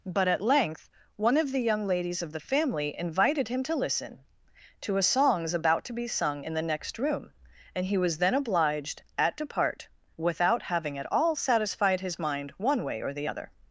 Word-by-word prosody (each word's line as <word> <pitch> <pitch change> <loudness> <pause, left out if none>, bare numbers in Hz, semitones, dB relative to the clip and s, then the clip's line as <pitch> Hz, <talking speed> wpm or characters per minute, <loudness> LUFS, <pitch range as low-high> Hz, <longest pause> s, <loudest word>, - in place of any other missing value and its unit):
But 190 -1 0
at 180 - +2
length, 230 - +2 0.3
one 230 +6 +3
of 310 -4 +1
the 270 - 0
young 215 -3 +1
ladies 175 -2 -1
of 160 - -7
the 160 - -6
family 235 - 0
invited 195 - +2
him 255 +2 -1
to 325 - -1
listen - - -2 0.6
to 195 -2 -1
a 195 - +2
songs 180 - +4
about 165 -1 +2
to 245 - -7
be 240 +1 -4
sung 145 -10 -1
in 160 +2 -6
the 160 - 0
next 155 +6 -4
room, 290 +3 -2 0.4
and 180 0 -1
he 200 +1 0
was 175 -4 +1
then 180 +4 +3
obliged 160 - 0 0.2
at - - +2
depart 305 -1 -2 0.3
without 175 +7 +2
having 165 -6 -2
at 140 - -7
all 325 +1 +3
satisfied 215 -7 +2
his 185 -3 -4
mind 140 -3 -3
one 255 +4 +1
way 110 - -4
or 140 - -3
the 145 +1 -5
other. 150 - -6
185 Hz, 195 wpm, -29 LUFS, 160-240 Hz, 0.6 s, songs